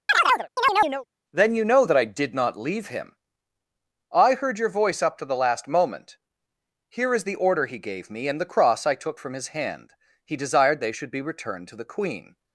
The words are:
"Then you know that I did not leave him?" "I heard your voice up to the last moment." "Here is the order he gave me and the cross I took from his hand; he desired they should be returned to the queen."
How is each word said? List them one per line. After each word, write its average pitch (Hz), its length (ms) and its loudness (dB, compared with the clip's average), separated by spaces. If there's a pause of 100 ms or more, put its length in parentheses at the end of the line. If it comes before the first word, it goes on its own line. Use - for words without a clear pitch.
(1300)
"Then 214 220 4
you 226 100 2
know 247 200 6
that 170 120 4
I 123 100 6
did 110 280 -4
not 123 240 0
leave 185 300 -6
him?" 90 260 -10 (960)
"I 220 240 4
heard 254 240 -4
your 220 120 -2
voice 202 320 -2
up 165 160 -2
to 151 80 -12
the 131 100 -4
last 123 320 -2
moment." 147 480 -2 (720)
"Here 247 260 -2
is 214 100 -2
the 196 120 -6
order 180 300 0
he 120 120 -12
gave 95 320 -10
me 120 200 -6
and 147 100 -6
the 175 60 -4
cross 120 400 2
I 143 80 2
took - 260 -8
from 131 160 -12
his 131 140 -10
hand; 90 460 -8 (300)
he 156 120 -8
desired 143 440 2
they 113 120 -4
should 127 180 -12
be 135 120 -8
returned 104 440 -10
to 110 100 -20
the 110 80 -12
queen." 113 520 -8 (180)